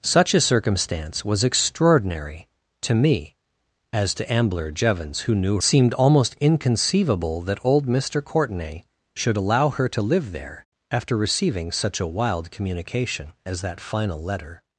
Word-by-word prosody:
Such 175 +3 +5
a 190 - +6
circumstance 95 - 0
was 105 +1 0
extraordinary. 95 - +2 0.3
To 115 - 0
me, 145 +6 +1 0.6
as 100 -3 0
to 120 - -5
Ambler 90 -10 0
Jevons 85 -4 -1
who 115 - 0
knew 100 +1 0
seemed 125 -5 +5
almost 130 -2 +4
inconceivable 125 - +1
that 100 +5 -5
old 140 +1 +3
Mister 135 +4 -1
Courtenay 95 - -4 0.3
should 110 -2 -1
allow 115 +9 +2
her 130 -1 -1
to 110 - -3
live 130 - -1
there 75 - -12 0.2
after - - -2
receiving 85 -4 -1
such 105 -3 -2
a 95 - -3
wild 85 -2 -3
communication 95 - -5
as 90 0 -7
that 95 -1 -7
final 105 -8 -5
letter. 85 -2 -8
105 Hz, 145 wpm, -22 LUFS, 85-130 Hz, 0.6 s, a